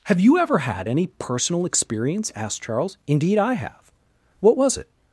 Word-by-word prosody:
"Have 205 Hz, -3 st, +2 dB
you 260 Hz, -, +7 dB
ever 330 Hz, -5 st, +2 dB
had 110 Hz, -, -5 dB
any 160 Hz, +10 st, 0 dB
personal 170 Hz, +8 st, -2 dB
experience?" 150 Hz, -, -1 dB
asked 105 Hz, 0 st, -6 dB
Charles. 180 Hz, +12 st, -4 dB
"Indeed 155 Hz, +8 st, +1 dB
I 225 Hz, +6 st, +2 dB
have." -, -, -11 dB, 0.5 s
"What 450 Hz, -, +6 dB
was 270 Hz, -2 st, +3 dB
it?" -, -, -13 dB
180 Hz, 175 wpm, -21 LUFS, -, 0.5 s, you